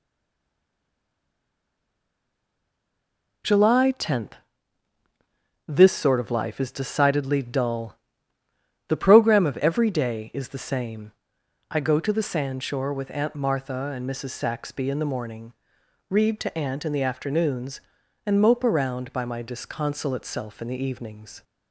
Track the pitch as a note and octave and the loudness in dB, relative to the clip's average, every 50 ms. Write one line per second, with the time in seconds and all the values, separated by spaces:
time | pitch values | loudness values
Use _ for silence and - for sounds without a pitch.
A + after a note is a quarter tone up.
0 | _ _ _ _ _ _ _ _ _ _ _ _ _ _ _ _ _ _ _ _ | _ _ _ _ _ _ _ _ _ _ _ _ _ _ _ _ _ _ _ _
1 | _ _ _ _ _ _ _ _ _ _ _ _ _ _ _ _ _ _ _ _ | _ _ _ _ _ _ _ _ _ _ _ _ _ _ _ _ _ _ _ _
2 | _ _ _ _ _ _ _ _ _ _ _ _ _ _ _ _ _ _ _ _ | _ _ _ _ _ _ _ _ _ _ _ _ _ _ _ _ _ _ _ _
3 | _ _ _ _ _ _ _ _ _ - G#3 G3+ G#3 A3 A#3+ B3+ C4 C4+ C4 _ | _ _ _ _ _ _ _ _ _ 2 4 4 6 6 6 4 4 2 0 _
4 | - - D3 A#2+ G#2+ - - - _ _ _ _ _ _ _ _ _ _ _ _ | -4 -2 -2 -2 -4 -8 -14 -20 _ _ _ _ _ _ _ _ _ _ _ _
5 | _ _ _ _ _ _ _ _ _ _ _ _ _ - D3 C#3+ F#3 F#3 - - | _ _ _ _ _ _ _ _ _ _ _ _ _ -4 6 8 8 8 8 2
6 | - C#3 C3 B2 A#2 - A#2+ A2+ A2+ A2 - - C3+ - _ - C3+ - - - | 2 2 2 2 0 0 -2 -2 -2 -4 -4 -4 -4 -4 _ -8 -8 -6 0 2
7 | C#3+ C#3+ C#3 D3 C#3 C3+ C#3+ C#3+ B2+ A#2+ A#2+ C3+ B2 A#2+ A#2 A2+ A2+ G#2+ - _ | 2 4 4 2 0 0 -2 -2 -2 -2 -2 -2 0 0 -2 -4 -6 -10 -14 _
8 | _ _ _ _ _ _ _ _ _ _ _ _ _ _ _ _ _ _ D#3 D3+ | _ _ _ _ _ _ _ _ _ _ _ _ _ _ _ _ _ _ -4 0
9 | - F#3+ G3+ A#3 G#3+ A3 G#3+ G#3 F3+ D3 A#2+ - - E3 E3 A#3+ A#3 A3 E3 D#3 | 8 10 10 10 10 8 4 4 4 2 0 0 0 0 2 2 0 0 2 0
10 | C3 B2 A#2 A2 A2 A2+ - D3 C3 - - C3 - - C#3 B2+ B2 A#2 A2+ A2 | 0 0 -2 -6 -8 -8 -8 -8 -8 -6 -10 -10 -6 -4 -2 -2 -2 -4 -8 -10
11 | G#2+ G#2+ _ _ _ _ _ _ _ _ _ _ _ _ - D#3 C#3 D#3 D3+ D3+ | -12 -14 _ _ _ _ _ _ _ _ _ _ _ _ -4 -2 0 2 0 2
12 | - G#3 G#3 A3 G#3 - - D#3+ C#3 C3+ C3 C3 - - D3 C3+ C3+ C#3 C#3+ C3+ | 2 0 -2 -2 -4 -2 -2 -2 -2 -2 -4 -6 -6 -6 -4 -4 -4 -4 -4 -4
13 | C3+ - D3 C#3+ D3 D3 - D3 C#3 C3+ C3+ C3 - - C3 B2+ C3+ C#3+ C#3 B2+ | -6 -6 -4 -4 -4 -4 -4 -4 -2 -2 -2 -2 -4 -6 -6 -6 -6 -6 -6 -6
14 | B2 C3 C3+ - - C3 - - - B2 A#2+ - - - - - C3 C3+ C#3 D3+ | -6 -6 -6 -6 -8 -10 -6 -4 -2 -2 -2 -4 -10 -12 -6 -4 -4 -2 -2 -2
15 | D#3 D3 C3+ B2+ A#2+ A2+ A2+ A2 A2+ A2+ - _ _ _ _ _ _ _ _ _ | -2 -2 -4 -4 -6 -8 -10 -12 -14 -16 -20 _ _ _ _ _ _ _ _ _
16 | _ _ F#3 G#3 A3 A3 G#3+ - - G3+ - E3 D3 C3+ C3 C3+ - D#3 D3 C#3+ | _ _ 0 2 2 2 -2 -2 -6 -6 -4 -2 -2 -2 -4 -4 -4 -2 -2 0
17 | C3+ C3 B2 - - C#3+ C#3 E3 E3+ D3+ C3 B2 B2 C3+ - - _ _ _ _ | 0 -2 -2 -4 -6 -2 0 2 2 0 0 -2 -6 -10 -12 -14 _ _ _ _
18 | _ _ _ _ _ G#3+ G3+ G3+ G3+ A3 A#3+ A#3+ - A#3+ F#3 D3 C3+ C3 B2 B2+ | _ _ _ _ _ 0 2 4 6 4 4 4 2 0 2 2 0 0 -2 -6
19 | B2+ - - C3 B2 A#2+ A#2+ A#2 A#2 A2+ B2 - - _ - - D3+ D3 C#3+ - | -8 -6 -4 -4 -4 -4 -6 -6 -6 -8 -8 -10 -10 _ -6 -4 -2 -2 -2 -2
20 | - C#3+ C3 A#2+ - - - B2+ A2 A2 - - A#2+ A#2+ B2+ B2+ C3+ C3+ B2 - | -4 -4 -4 -4 -6 -6 -8 -8 -8 -8 -10 -8 -6 -6 -4 -4 -4 -4 -4 -6
21 | A#2+ A2 G#2+ G#2+ G#2+ - - - _ _ _ _ _ _ | -10 -12 -12 -14 -18 -18 -20 -20 _ _ _ _ _ _